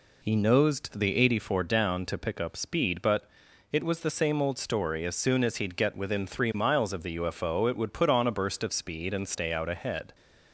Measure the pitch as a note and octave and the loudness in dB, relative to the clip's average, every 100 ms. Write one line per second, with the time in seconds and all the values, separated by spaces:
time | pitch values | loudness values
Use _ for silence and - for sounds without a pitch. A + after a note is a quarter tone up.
0 | _ _ - A2 G#2 B2+ D3+ C#3 - G#2+ | _ _ 0 2 6 6 4 0 -8 0
1 | G2 F#2 B2+ A2+ - F#2+ F2 A2+ G#2 F2+ | 0 4 4 2 0 0 2 2 2 0
2 | F2+ F#2 - - E2 - - E3+ G#2+ F2+ | -2 -4 -4 -4 -6 -6 -6 -2 -2 0
3 | A2 G#2 - - - - _ D3+ D#3+ E3 | 2 2 -2 -20 -20 -20 _ -2 0 -2
4 | D#3 - D3+ D3+ C#3 B2+ - A2+ E2+ D#2+ | -4 0 0 2 0 -2 -2 0 0 -2
5 | F2 - C3 B2+ A#2+ - G2+ F2+ G#2+ F#2+ | -4 0 2 2 2 0 -6 0 -2 0
6 | G2 G2+ F#2+ - A#2+ G#2 A2+ D3 G#2 F#2 | -2 -2 -2 -2 -2 2 2 2 0 -2
7 | E2+ E2 E2+ - E2+ E2+ A#2 A2 A2 - | -4 -2 -2 -2 -2 0 0 0 -4 0
8 | E3+ B2 A#2+ G2 F#2+ - G#2+ - - D#2+ | 4 4 2 0 -2 -2 -4 -4 -6 -6
9 | F2 G2 G2 - E2 E2 E2 F2 B2+ D#2+ | -4 -4 -4 -4 -2 -2 -2 -4 -4 -6
10 | - - _ _ _ | -8 -20 _ _ _